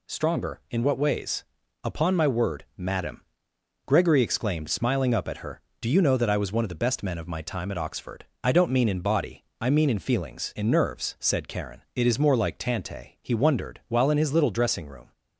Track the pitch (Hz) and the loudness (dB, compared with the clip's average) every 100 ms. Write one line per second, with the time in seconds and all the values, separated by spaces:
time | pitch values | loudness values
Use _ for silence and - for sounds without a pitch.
0 | - - 156 165 87 69 _ 117 123 127 | -14 -2 0 0 -4 -8 _ 0 0 2
1 | 147 92 - - _ _ _ _ 113 - | 0 0 -4 -8 _ _ _ _ -8 0
2 | 165 185 151 117 107 73 - - 90 95 | 0 2 2 2 0 -2 -12 -6 -2 -2
3 | 85 58 _ _ _ _ _ _ - 143 | -4 -10 _ _ _ _ _ _ 2 4
4 | 175 147 113 - 110 85 78 - 123 135 | 6 4 2 0 -2 -2 -4 -2 0 0
5 | 131 110 - - 76 - _ _ 117 160 | 2 0 0 -6 -8 -12 _ _ 0 2
6 | 165 131 110 104 101 110 107 80 82 - | 4 4 2 2 0 -2 -2 -2 -2 -2
7 | 98 85 82 80 78 92 92 90 78 - | -4 -6 -6 -6 -6 -6 -4 -4 -4 -6
8 | - - - _ - 147 156 127 117 92 | -12 -14 -18 _ 2 2 4 2 2 2
9 | 92 104 69 - _ _ 120 147 151 104 | 0 0 -2 -12 _ _ 2 4 4 0
10 | - 117 71 57 - - 107 156 87 62 | 0 0 -2 -8 -8 -2 0 2 0 -4
11 | - - - 90 78 92 69 60 _ - | -10 -6 -2 -2 -4 -8 -8 -12 _ 0
12 | 120 113 147 127 92 - - 117 - 65 | 0 2 2 4 2 -2 -2 -2 -4 -10
13 | 60 _ - 113 147 123 69 - _ 120 | -12 _ -2 2 2 2 -4 -12 _ 0
14 | 139 147 151 156 143 101 120 - 76 65 | 2 2 2 2 2 2 0 -2 -8 -14
15 | 58 _ _ | -18 _ _